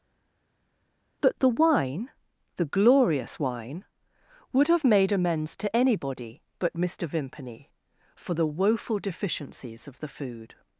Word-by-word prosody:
But -, -, +3 dB
the 260 Hz, -, +5 dB
wine, 240 Hz, -, +2 dB, 0.5 s
the 175 Hz, -, 0 dB
glorious 200 Hz, -, +3 dB
wine, 130 Hz, -, -5 dB, 0.7 s
would 280 Hz, +5 st, +4 dB
have 340 Hz, -2 st, +4 dB
made 205 Hz, -6 st, +5 dB
amends 170 Hz, -5 st, 0 dB
to 210 Hz, +2 st, -1 dB
anybody 135 Hz, -, 0 dB, 0.2 s
but 175 Hz, -2 st, -1 dB
Mister 175 Hz, 0 st, -2 dB
Vimpany 135 Hz, -6 st, -7 dB, 0.4 s
for 175 Hz, -, -5 dB
the 165 Hz, 0 st, +1 dB
woeful 205 Hz, +7 st, 0 dB
deficiencies 145 Hz, -, -5 dB
of 140 Hz, -, -14 dB
the 155 Hz, -, -7 dB
food. 120 Hz, -6 st, -10 dB
170 Hz, 120 wpm, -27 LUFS, 140-215 Hz, 0.7 s, the